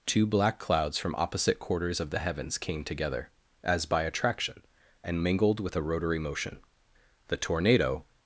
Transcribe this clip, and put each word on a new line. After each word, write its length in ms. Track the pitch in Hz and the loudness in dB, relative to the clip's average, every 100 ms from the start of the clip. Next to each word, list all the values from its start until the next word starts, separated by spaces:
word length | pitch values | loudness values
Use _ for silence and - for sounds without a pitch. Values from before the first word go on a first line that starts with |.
| - | 2
Two 180 | 107 | 2
black 340 | 107 104 104 - | 4 4 2 0
clouds 380 | - 80 76 - | 0 2 2 -2
from 160 | 87 | -4
opposite 440 | - 85 - - - | -2 -2 0 0 0
quarters 400 | - 87 87 87 | -2 -2 0 -2
of 100 | 78 | -4
the 100 | 78 | -2
heavens 380 | 85 71 71 - | -2 -4 -6 -6
came 260 | - 78 | -6 -6
together, 460 | 73 76 76 64 - _ _ _ | -6 -4 -4 -4 -8 _ _ _
as 220 | - 87 | -2 -2
by 180 | 80 82 | 2 0
attraction, 600 | 82 - 120 - - - _ _ _ _ | 0 0 -2 -2 -6 -8 _ _ _ _
and 200 | 90 85 | -4 0
mingled 360 | 87 92 107 107 | 2 4 4 2
with 160 | 92 | -2
a 60 | 87 | -2
rotary 360 | 78 82 82 80 | -2 0 0 0
motion. 420 | 76 71 - - _ _ _ _ _ _ - | -2 -6 -8 -10 _ _ _ _ _ _ -6
The 100 | - | -4
tornado 680 | - 82 95 120 67 71 - _ | 0 2 4 4 4 -2 -8 _